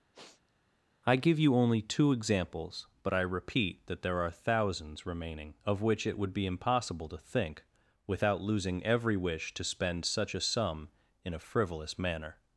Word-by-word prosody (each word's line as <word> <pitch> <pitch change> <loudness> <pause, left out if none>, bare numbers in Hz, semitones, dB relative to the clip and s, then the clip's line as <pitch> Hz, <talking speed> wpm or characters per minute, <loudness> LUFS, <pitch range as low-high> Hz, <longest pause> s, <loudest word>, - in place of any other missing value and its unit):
I 125 +1 +7
give 165 +4 +4
you 150 -4 +7
only 120 -3 +5
two 140 +8 +4
examples, 110 -8 -1 0.2
but 100 - -2
I 95 - +4
repeat, 90 -1 -1
that - - -6
there 90 0 0
are 85 -1 0
thousands 85 -5 -1
remaining, 80 -4 -8
of 100 0 0
which 110 -1 +2
it 110 - -2
would 100 -2 -2
be 100 -1 -1
impossible 90 -4 -1
to - - -11
think, 75 - -3 0.4
without 100 -2 +2
losing 95 -3 -1
every 115 -2 +3
wish 85 -3 -3
to - - -5
spend 85 -3 -1
such - - +1
a - - -4
sum 75 -1 0 0.4
in 90 -3 -5
a 80 - -10
frivolous 85 -10 -2
manner." 80 -4 -3
95 Hz, 165 wpm, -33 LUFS, 85-110 Hz, 0.4 s, I